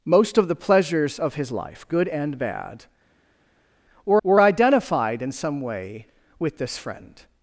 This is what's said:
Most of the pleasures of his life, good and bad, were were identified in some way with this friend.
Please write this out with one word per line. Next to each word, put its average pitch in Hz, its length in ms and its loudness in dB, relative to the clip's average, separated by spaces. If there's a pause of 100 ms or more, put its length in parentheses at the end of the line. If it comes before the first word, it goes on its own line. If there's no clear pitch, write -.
Most 196 320 4
of 196 100 2
the 165 80 -2
pleasures 165 640 0
of 156 160 -4
his 135 160 -6
life, - 360 -10
good 170 200 0
and 147 300 -6
bad, 113 480 -10 (1200)
were 208 180 4
were 196 200 4
identified 190 840 2
in 131 100 -6
some 147 280 -6
way 107 460 -10 (340)
with 160 180 -4
this 127 200 -8
friend. - 460 -16 (200)